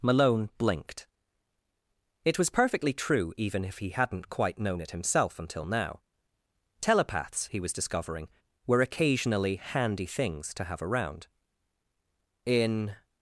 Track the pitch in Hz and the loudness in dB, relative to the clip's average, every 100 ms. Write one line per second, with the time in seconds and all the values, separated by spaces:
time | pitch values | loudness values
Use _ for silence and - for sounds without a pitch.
0 | 123 131 135 113 107 _ 113 82 - - | 4 6 6 4 0 _ 2 2 -4 -16
1 | - _ _ _ _ _ _ _ _ _ | -18 _ _ _ _ _ _ _ _ _
2 | _ _ 160 160 175 - 254 - 147 - | _ _ 0 2 2 4 2 2 -2 -2
3 | - 139 82 - 107 98 95 - 98 123 | 0 2 0 -2 -2 -2 -4 -6 -6 -2
4 | 127 92 - - 98 - 104 90 82 85 | -2 -2 -6 0 0 0 -2 -2 -6 -6
5 | - 165 104 - 82 80 78 113 82 76 | 0 2 2 -2 -8 -8 -4 -2 -2 -8
6 | _ _ _ _ _ _ _ _ - 214 | _ _ _ _ _ _ _ _ 2 2
7 | - 92 69 - - 104 87 - - 87 | 2 -4 -4 -8 -6 -4 -4 -6 -4 -4
8 | 85 82 80 _ _ _ - 123 127 - | -4 -8 -10 _ _ _ 2 4 4 2
9 | 156 127 120 104 98 95 - 139 117 98 | 2 2 2 2 2 -2 -4 0 0 0
10 | 92 - 120 76 - - 90 82 85 123 | -4 -2 -2 -4 -10 -8 -8 -6 -2 -2
11 | 82 82 - _ _ _ _ _ _ _ | -2 -8 -18 _ _ _ _ _ _ _
12 | _ _ _ _ - 120 113 110 107 101 | _ _ _ _ 0 2 2 0 -2 -8
13 | _ _ | _ _